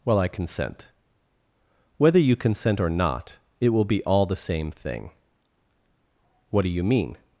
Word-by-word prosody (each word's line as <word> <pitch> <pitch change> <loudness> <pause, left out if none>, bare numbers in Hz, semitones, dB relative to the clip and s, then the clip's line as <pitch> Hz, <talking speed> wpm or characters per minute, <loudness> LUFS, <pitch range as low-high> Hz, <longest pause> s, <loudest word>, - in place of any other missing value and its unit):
"Well, 115 -5 +3
I 90 - +1
consent." 90 -4 -7 1.1
"Whether 160 +5 +7
you 130 -7 +5
consent 110 -3 0
or 85 -3 +1
not, 85 -6 -2 0.2
it 120 - +4
will 110 -2 +2
be 100 -1 -1
all 100 +1 +3
the 95 - -3
same 80 -5 -5
thing." - - -10 1.4
"What 100 -1 +2
do 90 - -1
you 90 0 -3
mean?" 115 +3 0
100 Hz, 155 wpm, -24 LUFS, 90-115 Hz, 1.4 s, Whether